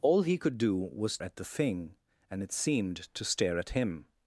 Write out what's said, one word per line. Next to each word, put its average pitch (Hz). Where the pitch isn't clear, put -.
All 175
he 175
could 139
do 110
was 95
at 92
the 90
thing, 90
and 98
it 95
seemed 101
to -
stare 87
at -
him. 92